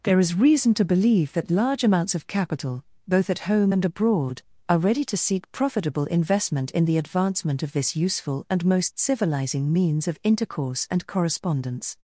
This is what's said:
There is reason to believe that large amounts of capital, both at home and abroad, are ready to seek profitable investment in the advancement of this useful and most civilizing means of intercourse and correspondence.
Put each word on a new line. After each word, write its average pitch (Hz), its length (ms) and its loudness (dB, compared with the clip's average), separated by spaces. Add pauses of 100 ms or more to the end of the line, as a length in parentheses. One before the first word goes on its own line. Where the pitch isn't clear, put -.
There 185 160 4
is 175 140 2
reason 247 420 4
to 202 100 2
believe 185 480 2
that 170 180 -4
large 247 320 0
amounts 190 320 2
of 160 100 -6
capital, 143 580 -4 (240)
both 185 220 2
at - 160 -4
home 202 260 2
and 190 140 2
abroad, 175 600 -2 (260)
are 175 80 4
ready 208 260 0
to - 140 -4
seek - 340 -4
profitable 160 540 -2
investment 165 680 0
in 165 140 2
the 165 120 2
advancement 165 680 -2
of 143 100 -6
this 139 240 -2
useful 156 520 -2
and 180 140 0
most 185 340 0
civilizing 147 760 -2
means 165 340 2
of 160 160 -4
intercourse 156 680 -2
and 185 160 -2
correspondence. 156 920 -4 (200)